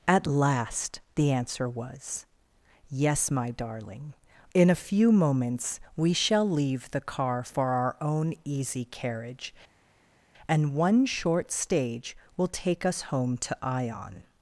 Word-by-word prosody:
At 185 0 +5
last 140 -5 +1 0.2
the 145 -2 +3
answer 125 0 -2
was, 125 +3 -8 0.6
"Yes, 145 +2 +2
my 125 -4 -1
darling; 115 +3 -10 0.4
in 180 -1 +8
a 180 - +6
few 210 +7 +3
moments 130 - +2 0.2
we 165 +2 +2
shall 210 +4 +4
leave 135 -7 -1
the 140 - -3
car 125 -3 -3
for 130 +1 -1
our 125 0 0
own 155 +1 -1
easy 135 -3 -4
carriage, 120 +1 -8 0.9
and 150 -2 +2
one 195 - +5
short 175 -8 0
stage 125 -7 -1 0.2
will 180 +1 +1
take 180 +1 -2
us 180 -1 0
home 125 -3 -2
to - - -4
Ion." 115 -7 -5
140 Hz, 135 wpm, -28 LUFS, 125-165 Hz, 0.9 s, in